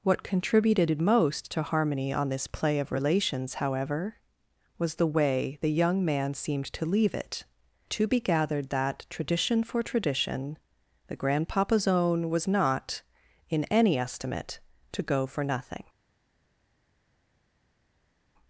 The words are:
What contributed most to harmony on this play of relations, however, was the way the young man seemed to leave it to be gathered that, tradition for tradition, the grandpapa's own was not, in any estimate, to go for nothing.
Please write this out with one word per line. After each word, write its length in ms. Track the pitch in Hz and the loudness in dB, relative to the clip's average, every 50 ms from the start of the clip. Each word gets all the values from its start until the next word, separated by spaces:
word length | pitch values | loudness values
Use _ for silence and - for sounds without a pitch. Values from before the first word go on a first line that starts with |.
| _ | _
What 200 | 190 185 - - | 2 0 0 0
contributed 760 | - 202 185 - - - 220 208 220 214 190 170 160 160 147 | -2 -2 -2 0 4 2 4 4 6 4 4 4 2 2 2
most 520 | 165 190 226 240 175 143 156 - - - | 2 4 4 4 4 2 0 -4 -10 -6
to 120 | - 165 156 | -4 -4 -4
harmony 480 | - - 156 156 151 143 135 135 135 | 0 0 0 2 0 0 -2 -2 -2
on 180 | 135 - 143 139 | -2 -2 0 -2
this 180 | 135 135 - | -2 -4 -4
play 320 | - - - - 151 151 143 | -8 -6 -2 0 0 2 0
of 120 | 139 - | -2 -2
relations, 640 | - 135 139 147 170 202 - - - 131 131 127 - | -2 0 2 2 2 2 2 0 -2 -4 -4 -6 -6
however, 600 | - 139 139 135 131 135 151 147 156 175 220 - _ _ _ _ _ _ _ _ _ _ _ _ | -4 -2 -2 0 -2 -2 -2 -2 -2 -4 -6 -8 _ _ _ _ _ _ _ _ _ _ _ _
was 180 | - 170 160 - | -4 -4 -4 0
the 100 | - 170 | 0 0
way 520 | 160 147 160 147 139 131 131 127 131 143 - | 2 4 2 2 4 2 0 -2 -4 -4 -2
the 100 | - 156 | -2 0
young 320 | 151 156 170 170 185 196 185 | 2 2 2 2 2 0 0
man 300 | 165 147 139 139 139 143 | 0 0 0 0 -2 -4
seemed 320 | - - - 147 139 139 - - | -4 -4 -4 -2 -2 -4 -6 -6
to 120 | - 160 | -4 -2
leave 280 | 160 185 220 220 202 - | 0 2 2 2 2 0
it 320 | - - - - - - _ _ _ _ _ _ _ _ _ | -2 -6 -6 -10 -12 -12 _ _ _ _ _ _ _ _ _
to 160 | - - 208 | -2 -2 0
be 140 | 214 254 247 | 2 2 0
gathered 480 | 233 - 170 156 156 147 151 143 139 131 | 2 2 2 2 2 0 0 -4 -2 -2
that, 360 | 139 135 135 139 139 - - _ | -2 -2 0 -2 -4 -6 -12 _
tradition 560 | - - 156 - 170 170 - - 233 226 226 | -8 -8 -2 -2 0 -2 0 0 0 0 0
for 180 | - - 233 233 | 0 -4 -4 -4
tradition, 760 | - - 233 196 156 131 - - - - 131 135 143 156 - _ _ _ _ _ _ _ _ _ | -2 -2 0 0 0 -2 -2 -2 -2 -4 -6 -6 -8 -10 -14 _ _ _ _ _ _ _ _ _
the 80 | - - | -10 -8
grandpapa's 720 | - - 135 139 151 160 - - 202 196 - 220 214 - | -4 0 0 0 0 0 0 0 -2 2 2 2 2 4
own 420 | 196 185 180 175 175 170 170 170 165 | 2 2 4 4 2 2 0 0 0
was 180 | 160 170 - | -2 0 0
not, 540 | 185 196 208 165 135 131 139 - - - - _ _ _ _ _ _ _ _ _ _ | 0 2 2 2 2 0 -2 -4 -8 -12 -12 _ _ _ _ _ _ _ _ _ _
in 160 | 160 156 151 | -2 -2 0
any 320 | - - 220 233 208 156 | 2 2 4 4 4 4
estimate, 600 | 123 123 120 - - - 131 120 82 - - - - - - - _ _ _ - | 2 0 -4 -6 -8 -6 -6 -6 -6 -8 -10 -14 -16 -16 -20 -20 _ _ _ -8
to 100 | - 147 | -8 -2
go 240 | - 147 135 135 | 0 0 0 0
for 160 | 135 - - 143 | -2 -4 -4 -2
nothing. 400 | 139 135 127 - - - - - - _ _ _ _ _ _ _ _ _ _ _ _ _ _ _ _ _ _ _ _ _ _ _ _ _ _ _ _ _ _ _ _ _ _ _ _ _ _ _ _ _ _ _ _ _ _ _ _ _ _ _ | -2 -2 -4 -6 -8 -12 -12 -12 -16 _ _ _ _ _ _ _ _ _ _ _ _ _ _ _ _ _ _ _ _ _ _ _ _ _ _ _ _ _ _ _ _ _ _ _ _ _ _ _ _ _ _ _ _ _ _ _ _ _ _ _